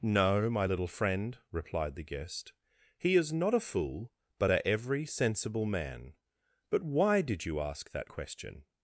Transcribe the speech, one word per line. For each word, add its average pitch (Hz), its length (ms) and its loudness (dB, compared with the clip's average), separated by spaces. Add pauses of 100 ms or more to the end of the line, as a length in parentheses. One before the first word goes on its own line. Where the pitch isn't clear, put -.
'No, 104 480 4
my 107 160 2
little 90 240 0
friend,' 101 500 -2 (140)
replied 78 440 -4
the 82 80 -10
guest, - 500 -10 (440)
'he 185 180 2
is 160 180 4
not 175 200 2
a 240 60 4
fool, 82 540 -4 (240)
but 98 140 4
a 90 160 4
every 123 400 0
sensible 110 600 0
man. 71 480 -4 (560)
But - 140 2
why 185 380 2
did 120 240 -2
you 78 140 -2
ask 73 320 -6
that - 200 -6
question?' - 560 -12 (200)